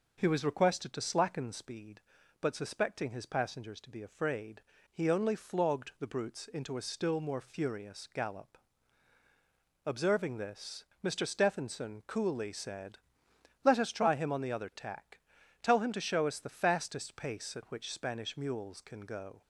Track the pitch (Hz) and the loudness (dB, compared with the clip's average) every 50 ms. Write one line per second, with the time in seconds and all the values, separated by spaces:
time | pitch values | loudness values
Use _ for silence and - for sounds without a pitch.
0 | _ _ _ - 196 170 160 143 143 151 - - 185 180 170 - - 143 - 156 | _ _ _ 2 4 4 4 4 2 0 4 6 6 6 6 2 -8 -8 -6 -6
1 | - - - 170 175 190 - 165 131 117 101 - - - 120 110 104 107 107 - | -6 2 4 4 4 4 2 -4 -6 -6 -8 -10 -10 -12 -12 -12 -12 -14 -18 -18
2 | _ _ _ _ _ _ _ _ - 151 - - 147 - - - 208 - - - | _ _ _ _ _ _ _ _ -2 -2 0 0 -8 -8 0 0 0 0 0 -4
3 | 165 123 120 123 - _ - 135 123 - - 135 110 110 104 - - 123 117 117 | -4 -4 -4 -6 -8 _ 0 0 0 0 -2 -10 -10 -10 -12 -12 -14 -12 -10 -10
4 | 104 - _ - 156 156 139 110 107 110 110 - _ _ _ _ _ _ _ - | -10 -12 _ -2 0 0 0 -2 -6 -10 -16 -18 _ _ _ _ _ _ _ 2
5 | 165 160 165 190 214 220 214 - - - - 180 175 160 147 135 123 - _ _ | 4 4 4 6 4 2 0 0 -4 -4 2 4 4 4 4 2 -2 -12 _ _
6 | 143 110 - 131 113 117 - - - - - 156 135 - 135 123 - - - - | -8 -2 -2 -2 -2 -2 -6 -10 -12 -8 -6 -6 -4 -4 -4 -4 -4 -6 -4 0
7 | 175 165 160 160 156 151 139 127 - - - - 156 131 113 101 101 104 98 - | 0 2 2 2 0 -2 -4 -4 -6 -8 -4 -2 0 0 0 -4 -8 -10 -12 -14
8 | - - _ 135 120 107 98 98 - _ - - _ _ _ _ _ _ _ _ | -14 -8 _ -4 -4 -2 -4 -8 -14 _ -20 -20 _ _ _ _ _ _ _ _
9 | _ _ _ _ _ _ _ _ _ _ _ _ _ _ _ _ _ 151 131 120 | _ _ _ _ _ _ _ _ _ _ _ _ _ _ _ _ _ -4 -2 2
10 | 156 190 208 208 190 147 123 110 104 101 104 - - - - - - _ _ _ | 4 4 4 4 2 -2 -4 -4 -6 -6 -8 -10 -12 -12 -12 -12 -14 _ _ _
11 | - 185 - - 170 - - - 196 202 - - 139 117 - - 127 110 107 107 | -4 -4 -2 -2 -4 -4 2 4 4 4 4 0 -6 -6 -6 -8 -8 -8 -8 -12
12 | - - - 226 214 190 147 117 107 104 98 - - 117 98 98 95 101 113 - | -12 -6 -2 0 0 0 0 0 -4 -4 -6 -8 -8 -6 -6 -8 -8 -12 -14 -18
13 | _ _ _ _ _ _ _ _ _ _ _ _ _ 269 262 233 233 - - - | _ _ _ _ _ _ _ _ _ _ _ _ _ 6 6 6 2 -2 0 2
14 | 220 190 156 127 160 147 139 135 135 127 120 113 104 95 _ - - 113 98 - | 4 4 4 4 0 0 0 -2 0 -2 -2 -2 -4 -8 _ -10 -8 -8 -8 -10
15 | _ _ - _ _ _ _ _ - _ _ _ - - 240 220 214 247 214 196 | _ _ -20 _ _ _ _ _ -20 _ _ _ 6 6 6 8 6 2 -2 -2
16 | - - 190 165 151 147 - - - 151 - - - 175 175 165 - - - 139 | -2 2 4 4 4 4 0 -2 -10 -12 -2 4 6 6 6 4 2 -4 -6 -8
17 | - - - - - 143 113 101 - - - 120 - - 131 113 - - - - | -8 -8 -10 -6 -6 -4 -4 -4 -6 -8 -8 -10 -8 -8 -8 -8 -6 -8 -8 -4
18 | - 131 117 113 110 - - 143 143 139 127 113 101 98 92 - _ - 123 107 | -2 -2 -2 -2 -4 -6 -6 -4 -2 -2 -2 -2 -4 -8 -12 -16 _ -14 -12 -12
19 | 101 95 113 98 95 98 - 104 _ | -8 -8 -8 -8 -8 -10 -14 -16 _